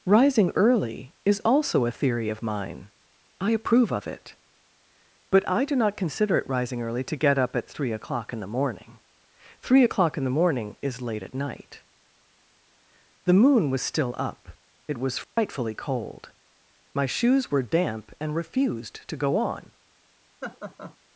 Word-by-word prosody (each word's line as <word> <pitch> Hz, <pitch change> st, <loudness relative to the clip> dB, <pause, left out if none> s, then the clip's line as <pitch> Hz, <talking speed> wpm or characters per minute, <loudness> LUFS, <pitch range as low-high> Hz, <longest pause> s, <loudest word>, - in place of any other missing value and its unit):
Rising 215 Hz, 0 st, +5 dB
early 175 Hz, -, +2 dB
is 205 Hz, +1 st, +3 dB
also 250 Hz, -, +3 dB
a 120 Hz, -, -1 dB
theory 120 Hz, -4 st, -1 dB
of 110 Hz, 0 st, -6 dB
mine. 100 Hz, -3 st, -6 dB, 0.5 s
I 200 Hz, +4 st, 0 dB
approve 230 Hz, +1 st, +3 dB
of -, -, -3 dB
it. -, -, -11 dB, 0.9 s
But 195 Hz, 0 st, +5 dB
I 240 Hz, +9 st, +1 dB
do 290 Hz, -1 st, -2 dB
not 210 Hz, -4 st, +1 dB
consider 190 Hz, +3 st, +1 dB
it -, -, -3 dB
rising 125 Hz, -2 st, -2 dB
early 120 Hz, +2 st, -3 dB
to 150 Hz, +3 st, -5 dB
get 140 Hz, -2 st, +3 dB
up 125 Hz, -1 st, +1 dB
at -, -, -2 dB
three 130 Hz, -6 st, -4 dB
o'clock 110 Hz, +1 st, -5 dB
in 115 Hz, -, -6 dB
the 95 Hz, -, -8 dB
morning. 125 Hz, -1 st, -4 dB, 0.6 s
Three 260 Hz, 0 st, +6 dB
o'clock 185 Hz, -9 st, +3 dB
in 140 Hz, -, -3 dB
the 130 Hz, -, 0 dB
morning 135 Hz, -8 st, 0 dB
is 130 Hz, -2 st, -4 dB
late 110 Hz, -3 st, -5 dB
at -, -, -14 dB
night. 140 Hz, +1 st, -7 dB, 1.4 s
The 180 Hz, -, +4 dB
moon 220 Hz, -, +6 dB
was 130 Hz, -, -1 dB
still 130 Hz, -6 st, -1 dB
up. -, -, -7 dB, 0.3 s
It 150 Hz, -4 st, -5 dB
was 130 Hz, 0 st, -2 dB
frightfully 130 Hz, -, -3 dB
cold. 125 Hz, -1 st, -6 dB, 0.6 s
My 140 Hz, -1 st, 0 dB
shoes 250 Hz, -, +2 dB
were 140 Hz, -2 st, +1 dB
damp 120 Hz, -, -2 dB
and 155 Hz, 0 st, -4 dB
refused 165 Hz, -, -3 dB
to -, -, -6 dB
go -, -, 0 dB
on. -, -, -3 dB
140 Hz, 160 wpm, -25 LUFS, -, 1.4 s, Three